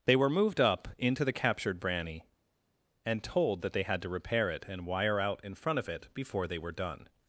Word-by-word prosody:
They 125 - +9
were 135 +1 +6
moved 200 +6 +3
up - - +5
into 130 +3 +2
the 130 -2 +1
captured 110 -7 +1
branny, 85 -3 -3 0.8
and 110 -2 -1
told 105 - +1
that - - -2
they 95 - +1
had 95 -2 -1
to 90 - -6
repair 110 +6 +1
it - - -6
and 90 -3 -8
wire 100 +3 +2
out 100 0 -1
in 100 -2 -10
front 160 +6 -1
of - - -2
it - - -8
before 115 -9 -3
they 85 - -4
were 85 +1 -7
done. - - -6
100 Hz, 220 wpm, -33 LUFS, 90-130 Hz, 0.8 s, They